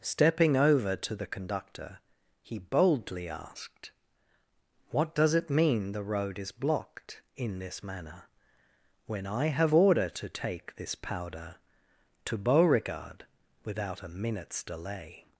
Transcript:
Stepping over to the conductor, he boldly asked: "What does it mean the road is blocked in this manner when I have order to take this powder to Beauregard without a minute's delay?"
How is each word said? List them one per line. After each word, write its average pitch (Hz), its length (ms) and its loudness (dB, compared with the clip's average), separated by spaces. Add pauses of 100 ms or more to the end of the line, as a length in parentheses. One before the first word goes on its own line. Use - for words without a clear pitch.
Stepping 156 540 4
over 135 380 4
to 98 200 -6
the 98 120 -6
conductor, 92 720 -6 (420)
he - 160 -8
boldly 107 720 0
asked: - 640 -12 (960)
"What 151 240 0
does 151 220 4
it 165 140 0
mean 139 420 2
the 104 120 -4
road 101 360 -2
is 98 120 -8
blocked - 720 -4 (140)
in 107 240 -4
this 92 260 -10
manner 90 400 -10 (840)
when 98 200 -4
I 117 200 0
have 151 280 2
order 160 380 6
to - 180 -8
take - 460 -6
this - 180 -8
powder 87 600 -8 (680)
to 113 120 -4
Beauregard 110 880 2 (400)
without 98 380 -6
a 85 60 -10
minute's 95 540 -4
delay?" 85 640 -10 (140)